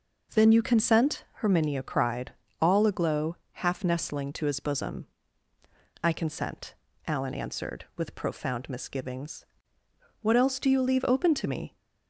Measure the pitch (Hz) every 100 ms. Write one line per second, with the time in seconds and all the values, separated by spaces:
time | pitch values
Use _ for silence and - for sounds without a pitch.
0 | _ _ _ - 220 226 220 226 - 226
1 | 277 - - - 214 180 156 139 - -
2 | 120 120 127 - _ _ 165 196 214 185
3 | 170 151 156 170 _ - 175 180 175 170
4 | - 147 139 - 147 143 147 143 120 -
5 | - _ _ _ _ _ _ _ _ -
6 | - - 160 - - - - _ _ _
7 | - 147 135 131 120 - - - - -
8 | 160 - - - 143 123 - 127 - 135
9 | 131 127 147 - _ _ _ _ _ _
10 | _ _ 214 240 262 - 269 262 254 262
11 | - 262 349 285 139 131 156 _ _ _